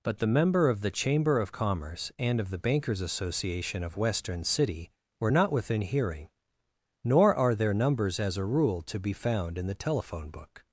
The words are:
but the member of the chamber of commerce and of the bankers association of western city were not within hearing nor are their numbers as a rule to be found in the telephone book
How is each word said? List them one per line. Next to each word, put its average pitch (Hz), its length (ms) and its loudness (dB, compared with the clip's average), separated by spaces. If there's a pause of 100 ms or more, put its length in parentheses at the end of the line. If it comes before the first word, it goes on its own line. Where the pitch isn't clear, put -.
but 110 140 -4
the 113 100 0
member 165 400 4
of 110 140 0
the 101 80 -2
chamber 147 500 0
of 101 120 -2
commerce 85 640 -2
and 120 220 0
of 98 100 -4
the 92 80 -4
bankers 120 440 0
association 90 840 -4
of 85 140 -6
western 98 460 -2
city 87 460 -2 (300)
were 110 120 2
not 170 220 4
within 117 300 -2
hearing 95 480 -2 (760)
nor 165 320 6
are 123 180 4
their 107 200 2
numbers 110 460 2
as 98 180 -2
a 95 80 -2
rule 113 380 2
to - 160 -6
be 101 120 -2
found 95 460 -2
in 90 100 -4
the 98 80 -4
telephone 87 560 -4
book 78 320 -16 (100)